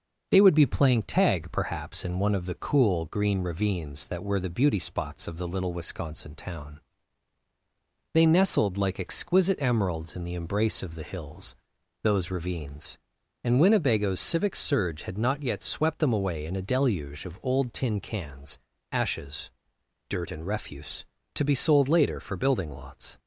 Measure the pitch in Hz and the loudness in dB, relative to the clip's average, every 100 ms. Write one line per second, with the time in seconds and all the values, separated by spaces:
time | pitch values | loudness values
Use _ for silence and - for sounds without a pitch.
0 | _ _ _ 185 202 156 143 - 139 120 | _ _ _ 6 8 8 4 6 4 4
1 | - - 185 90 80 - - 82 - - | 2 2 2 0 -2 -4 -2 -4 -6 -6
2 | 87 90 101 101 90 85 - 143 113 85 | -4 0 2 0 -2 -6 0 4 4 2
3 | 82 104 104 95 90 85 104 90 76 71 | -2 0 2 2 0 0 0 0 -4 -6
4 | - 87 101 98 90 92 143 104 - - | -4 -4 0 0 0 0 2 2 -2 -4
5 | 76 - - 85 87 92 90 87 - - | -6 -6 -8 -4 -4 -2 -2 -2 -4 -4
6 | 82 78 78 76 - 85 73 73 _ _ | -6 -6 -8 -10 -8 -8 -10 -14 _ _
7 | _ _ _ _ _ _ _ _ _ _ | _ _ _ _ _ _ _ _ _ _
8 | _ 160 165 165 190 - 104 92 98 90 | _ 4 6 6 4 4 2 2 0 0
9 | 90 - - 180 175 - 131 117 95 82 | -2 -2 2 2 2 0 2 2 2 -2
10 | 80 92 85 87 82 101 110 - 87 80 | -4 -4 -4 -4 -2 2 2 0 -4 -8
11 | 78 90 73 82 - - _ _ _ _ | -8 -8 -8 -12 -16 -16 _ _ _ _
12 | 110 101 90 92 87 85 71 71 - - | 2 2 0 -4 -2 -4 -6 -8 -10 -12
13 | _ _ _ _ 120 123 180 214 135 110 | _ _ _ _ 0 4 4 4 2 2
14 | 101 92 - 165 196 - - 131 90 78 | 2 0 0 0 0 -2 0 0 0 -4
15 | - 95 120 143 139 104 - - 156 - | -8 -2 -2 -2 -4 -2 -2 0 -2 0
16 | 139 110 95 80 78 95 92 127 139 92 | 0 2 0 -2 -4 -4 -2 0 2 0
17 | 71 71 - 85 127 131 123 - 123 104 | -4 -8 -10 -6 -2 0 0 -2 -2 -2
18 | - 104 76 67 69 - _ _ _ 123 | -4 -6 -6 -10 -12 -14 _ _ _ -2
19 | 113 - 71 - - _ _ _ _ _ | -2 -4 -6 -8 -10 _ _ _ _ _
20 | _ 98 85 80 82 104 - 73 73 - | _ -6 -4 -6 -4 -4 -6 -10 -6 -8
21 | - _ _ - 143 139 - 147 135 170 | -8 _ _ -2 0 2 4 4 4 4
22 | 107 76 - 90 135 113 80 69 69 - | 2 -2 -6 -2 0 0 -2 -8 -12 -10
23 | - - | -10 -8